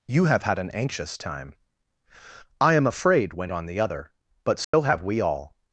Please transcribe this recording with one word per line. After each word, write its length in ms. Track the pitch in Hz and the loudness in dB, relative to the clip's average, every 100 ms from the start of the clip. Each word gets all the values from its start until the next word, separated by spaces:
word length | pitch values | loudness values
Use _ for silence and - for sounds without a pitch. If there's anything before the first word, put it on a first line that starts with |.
| - | -2
"You 180 | 139 | 0
have 160 | 175 113 | 2 2
had 160 | 110 95 | 0 -2
an 140 | 90 | -4
anxious 440 | 104 131 - 82 | -6 -6 -6 -10
time, 380 | - 87 71 69 _ _ _ _ _ _ - - - - _ | -10 -10 -10 -12 _ _ _ _ _ _ -20 -20 -20 -20 _
I 140 | 147 | 4
am 140 | 156 135 | 6 4
afraid," 460 | - 185 175 95 | 2 4 4 2
went 180 | 85 90 | -4 -6
on 160 | 87 82 | -6 -4
the 120 | 92 | -2
other. 340 | 110 76 71 _ _ _ | -2 -4 -12 _ _ _
"But 160 | - 104 | -2 -2
so 260 | - 156 | 2 2
have 200 | 139 87 | 2 0
we 160 | 92 110 | 0 -2
all. 380 | 90 71 71 _ _ | 0 -2 -8 _ _